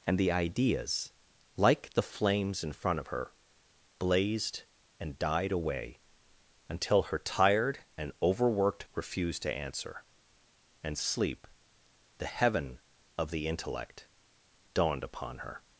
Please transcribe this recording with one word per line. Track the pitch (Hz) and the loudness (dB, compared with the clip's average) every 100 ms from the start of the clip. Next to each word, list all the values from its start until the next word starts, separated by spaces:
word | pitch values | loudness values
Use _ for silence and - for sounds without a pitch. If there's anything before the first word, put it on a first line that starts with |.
| - | 0
And | 92 | 2
the | 92 | 2
ideas, | 90 87 92 127 71 58 - - _ _ _ _ - | 2 0 2 2 2 -2 -6 -6 _ _ _ _ 4
like | 104 156 - | 4 4 0
the | - | -2
flames | - - 104 104 98 95 | -2 0 2 2 0 -4
in | 78 | -6
front | - 92 80 | -2 -2 -2
of | - | -2
her, | 64 62 _ _ _ _ _ _ _ | -6 -6 _ _ _ _ _ _ _
blazed | 90 92 101 110 - - - _ _ _ | 2 4 4 -2 -4 -8 -16 _ _ _
and | 82 67 | -10 -2
died | 78 80 95 | 0 0 0
away | 92 78 67 57 - _ _ _ _ _ _ - | 0 0 -4 -6 -14 _ _ _ _ _ _ -10
until | 90 - 101 | -8 4 4
her | - 80 | 4 -4
tired | - - 95 104 127 139 - - | -4 4 6 6 0 -6 -14 -10
and | 73 - | -10 0
overworked | 87 101 123 101 98 - - | 0 4 2 4 2 0 -8
refused | - - - 85 82 | -8 -6 -4 -4 -2
to | - | -4
answer, | 71 69 - - - _ _ _ _ _ _ _ _ | -4 -8 -8 -10 -14 _ _ _ _ _ _ _ _
and | 78 76 | -8 -4
sleep, | - - 98 - - - _ _ _ _ _ _ | -4 0 -2 -2 -14 -20 _ _ _ _ _ _
the | - | -8
heaven | - 120 104 69 64 _ _ _ - | 2 2 2 -4 -12 _ _ _ -6
of | 80 | -2
the | 80 78 | -2 -2
intellect, | 80 - 64 58 - - _ _ _ _ _ _ | -4 -4 -6 -8 -16 -20 _ _ _ _ _ _
dawned | - 82 71 | 0 0 0
upon | - - 62 60 | -6 -8 -10 -10
her. | - - _ | -12 -12 _